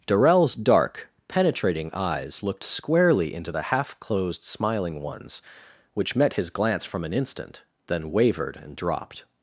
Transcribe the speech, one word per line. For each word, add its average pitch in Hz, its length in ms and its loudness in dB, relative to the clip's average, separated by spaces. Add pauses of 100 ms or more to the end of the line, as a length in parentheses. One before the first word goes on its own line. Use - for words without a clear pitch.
Darrell's 147 500 4
dark, 110 540 2 (180)
penetrating 92 640 0
eyes 73 500 -4
looked 98 200 -6
squarely 151 720 2
into 85 180 -8
the 78 140 -4
half - 360 0
closed, 95 440 -2
smiling 95 580 -2
ones, - 400 -10 (520)
which - 220 -2
met 139 180 4
his 87 160 -2
glance 104 360 -2
from 90 180 -6
an 82 100 -6
instant, - 500 -6 (240)
then 80 240 -4
wavered 82 460 2
and 76 180 -16
dropped. - 500 -6 (180)